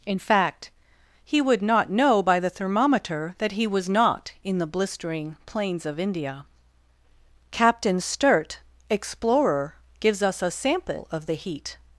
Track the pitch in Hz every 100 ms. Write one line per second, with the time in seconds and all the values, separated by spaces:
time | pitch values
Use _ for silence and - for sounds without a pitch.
0 | - 190 - 208 170 - - _ _ _
1 | _ _ _ 302 269 226 208 226 165 196
2 | 285 214 185 180 180 - 190 202 285 240
3 | - 156 160 - 214 202 226 196 180 202
4 | 226 - - - 196 185 160 185 190 -
5 | 170 160 151 160 - 220 196 175 156 147
6 | 196 175 139 135 - _ _ _ _ _
7 | _ _ _ _ _ - 233 233 214 185
8 | - - 277 180 156 - - _ _ 208
9 | - - 226 262 254 143 143 - _ _
10 | 214 202 202 185 180 - 262 349 - 156
11 | - 160 156 156 196 147 - - -